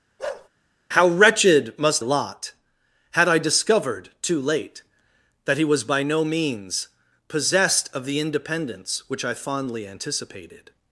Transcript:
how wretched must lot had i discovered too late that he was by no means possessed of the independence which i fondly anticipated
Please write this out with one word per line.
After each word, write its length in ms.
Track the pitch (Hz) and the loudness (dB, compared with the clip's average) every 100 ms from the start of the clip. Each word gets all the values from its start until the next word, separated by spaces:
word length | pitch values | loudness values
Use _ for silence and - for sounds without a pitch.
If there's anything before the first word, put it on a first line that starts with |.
| _ _ 571 - _ _ _ _ _ | _ _ -10 -10 _ _ _ _ _
how 160 | 165 180 | 4 4
wretched 680 | 170 214 220 196 151 113 - | 8 6 8 4 4 2 -2
must 260 | 151 151 | 0 0
lot 540 | 117 143 107 98 - _ _ _ _ _ _ | 0 -2 -2 -10 -16 _ _ _ _ _ _
had 140 | - 175 | 2 4
i 120 | 165 | 4
discovered 720 | 151 - - 214 135 98 90 _ | 2 -2 2 2 0 -8 -12 _
too 180 | - 165 | -4 -2
late 440 | 135 151 - - _ _ _ _ _ _ - | 0 -2 -4 -16 _ _ _ _ _ _ -4
that 120 | 139 | -2
he 60 | |
was 180 | 156 147 | 2 0
by 220 | 113 139 | 0 -2
no 200 | 143 156 | 0 -2
means 640 | 156 160 156 113 95 - - _ _ _ _ | -2 -2 -4 -6 -8 -10 -10 _ _ _ _
possessed 640 | 156 - 185 185 - - | -4 0 2 2 0 -2
of 120 | 139 | -8
the 160 | 131 143 | -4 -4
independence 840 | 156 147 - 160 143 92 95 - - | -2 -4 -4 -6 -6 -10 -10 -10 -8
which 160 | 127 | -8
i 100 | 127 | -6
fondly 540 | 113 - 139 135 117 98 | -6 -6 -6 -6 -8 -10
anticipated 840 | 98 151 - 117 101 82 - - _ _ | -12 -8 -8 -10 -16 -18 -20 -20 _ _